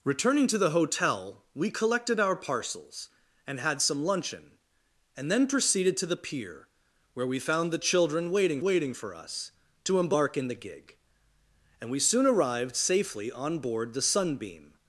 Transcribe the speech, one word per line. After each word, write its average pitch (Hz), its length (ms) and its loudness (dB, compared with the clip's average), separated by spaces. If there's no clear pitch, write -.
Returning 240 440 2
to 220 100 2
the 185 140 4
hotel, 143 720 0
we 170 160 -2
collected 233 500 0
our 190 160 2
parcels - 720 -6
and 139 140 -8
had 139 240 0
some 147 240 0
luncheon, 123 460 -4
and 139 120 -6
then 240 160 2
proceeded 202 520 2
to 180 100 -4
the 170 80 -2
pier, 90 540 -10
where 127 120 -2
we 131 100 -2
found 160 360 0
the 165 60 -2
children 170 520 2
waiting 175 300 2
waiting 170 320 2
for 107 200 -10
us - 380 -12
to 190 160 2
embark 147 380 2
in 131 100 -2
the 120 80 -6
gig, 82 420 -16
and 117 100 -8
we 135 80 -2
soon 240 280 4
arrived 131 500 2
safely 123 560 0
on 143 260 -4
board 117 340 -4
the 131 100 -2
'Sunbeam.' 104 720 -2